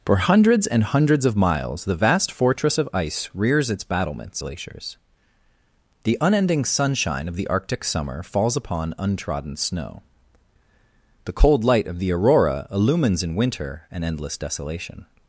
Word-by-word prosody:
For 100 - +3
hundreds 210 - +5
and 115 -2 +2
hundreds 145 +3 +3
of 125 -5 +2
miles 80 -6 0
the 95 - -1
vast 190 - +3
fortress 135 +4 +1
of 155 - -1
ice 90 -5 -3
rears 130 +7 +2
its 105 -4 -4
battlements - - -5
glaciers. - - -9 1.1
The 115 +1 +1
unending 180 -4 +2
sunshine 115 - 0
of 85 - -8
the 100 - -5
Arctic - - -3
summer 70 0 -3
falls 115 +6 -1
upon 80 -1 -5
untrodden 75 -7 -5
snow. - - -5 1.2
The - - -7
cold 145 -5 +4
light 120 -3 +3
of 90 -1 -8
the 95 0 -2
aurora 85 - +3
illumines 105 - +2
in 85 -1 -5
winter 80 - -3
an 85 -2 -7
endless 75 -3 -5
desolation. 80 +5 -8
100 Hz, 150 wpm, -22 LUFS, 85-140 Hz, 1.2 s, hundreds